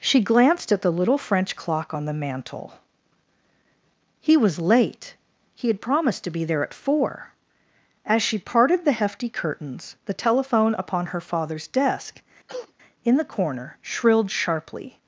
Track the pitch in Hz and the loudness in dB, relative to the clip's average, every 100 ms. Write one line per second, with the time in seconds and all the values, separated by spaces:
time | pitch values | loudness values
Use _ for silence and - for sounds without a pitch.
0 | - 269 196 226 254 240 - 196 185 170 | 2 0 4 4 4 2 0 0 0 0
1 | 180 277 - 190 185 - - 156 156 151 | 0 0 0 -2 -2 -6 -4 -4 -4 -6
2 | 147 151 143 131 - - - - _ _ | -6 -4 -6 -8 -10 -12 -12 -18 _ _
3 | _ _ _ _ _ _ _ _ _ _ | _ _ _ _ _ _ _ _ _ _
4 | _ _ - 311 214 156 165 240 180 - | _ _ 4 6 6 2 2 4 4 -2
5 | - - _ _ _ _ 240 208 226 285 | -20 -20 _ _ _ _ -2 -2 0 0
6 | 302 - - 160 160 156 143 - - 302 | 0 -2 -6 -4 -2 -2 -2 -4 -2 0
7 | 269 - - _ _ _ _ _ _ _ | 0 -4 -18 _ _ _ _ _ _ _
8 | - 226 - 214 - 233 262 349 311 226 | 0 0 0 -4 0 4 4 4 2 0
9 | 202 - 240 - 160 - 147 127 - - | -2 -2 -8 -4 -4 -4 -8 -8 -12 -14
10 | - 190 240 247 262 220 220 214 - 175 | -10 -2 0 0 2 2 2 0 -4 -4
11 | 175 175 - 170 156 156 - 170 277 131 | -4 -6 -4 -4 -4 -6 -4 0 0 -2
12 | - - _ _ _ 508 453 _ _ _ | -8 -18 _ _ _ -12 -12 _ _ _
13 | 233 269 302 - 165 127 131 - - - | 2 2 0 -2 -2 -2 -10 -14 -12 0
14 | 233 220 196 - - 160 - 95 - _ | 4 4 2 -2 -2 -2 -4 -12 -12 _